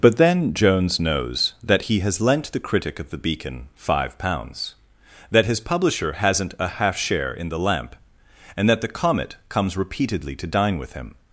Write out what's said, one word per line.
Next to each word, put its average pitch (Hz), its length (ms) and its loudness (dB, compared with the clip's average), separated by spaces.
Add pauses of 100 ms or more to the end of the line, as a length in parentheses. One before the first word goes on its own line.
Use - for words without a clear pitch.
But 117 160 6
then 170 380 4
Jones 92 440 4
knows 67 540 0 (100)
that - 200 2
he 107 180 0
has 95 220 -2
lent 139 320 0
the 131 80 -4
critic - 400 -4
of 78 80 -10
the 82 80 -8
Beacon 67 580 -6
five 69 420 -2
pounds; - 580 -6 (540)
that 110 160 6
his 113 140 -2
publisher 170 540 0
hasn't 98 440 0
a 92 120 -2
half 98 280 -2
share 69 360 -2
in 85 160 -8
the 82 100 -4
Lamp; 85 380 -2 (580)
and 101 140 2
that 113 100 4
the 117 80 -4
Comet 143 480 -2 (140)
comes 98 260 0
repeatedly 92 600 -4
to 87 100 -8
dine 101 300 2
with 65 160 -8
him. 60 220 -12 (180)